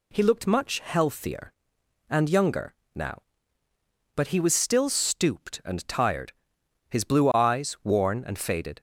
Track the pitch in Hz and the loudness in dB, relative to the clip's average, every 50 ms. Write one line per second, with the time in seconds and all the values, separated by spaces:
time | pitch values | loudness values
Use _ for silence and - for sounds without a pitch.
0 | _ _ - - 208 208 233 - - 196 208 262 - - - - - - - 170 | _ _ -2 2 4 4 2 2 0 0 0 0 0 -2 -8 -8 -8 -2 0 2
1 | 160 147 - - - - - - - - _ _ _ _ _ _ _ _ _ _ | 2 2 0 -4 -8 -8 -8 -8 -12 -18 _ _ _ _ _ _ _ _ _ _
2 | _ _ - 156 156 147 175 196 196 170 - - - - _ _ _ _ _ - | _ _ 0 2 2 2 2 2 2 2 0 -2 -8 -8 _ _ _ _ _ -8
3 | 78 67 - - _ _ _ _ _ _ _ _ _ _ _ _ _ _ _ _ | -6 -6 -8 -10 _ _ _ _ _ _ _ _ _ _ _ _ _ _ _ _
4 | _ _ _ - 143 - 180 185 165 170 - - - - 233 254 277 277 - - | _ _ _ -4 -2 0 0 2 2 2 2 0 0 2 2 2 2 0 -2 -2
5 | - - - _ - 160 98 - _ - - - _ - 92 85 - - - - | -2 -2 -2 _ 0 0 0 -2 _ -16 -16 -14 _ -6 -6 -6 -6 -6 -2 0
6 | 123 110 82 69 64 - _ _ _ _ _ _ _ _ _ _ _ _ - 117 | 0 0 0 -4 -8 -12 _ _ _ _ _ _ _ _ _ _ _ _ -4 -4
7 | 98 _ 135 147 143 135 113 117 120 117 120 131 147 - - _ _ 104 104 104 | 0 _ 2 4 4 4 4 4 4 2 2 -2 -6 -10 -12 _ _ 0 2 2
8 | 95 95 104 120 - - 101 - - - 95 82 78 76 - - | 2 2 -2 -4 -6 -8 -8 -6 -4 -2 -2 -2 -4 -8 -10 -10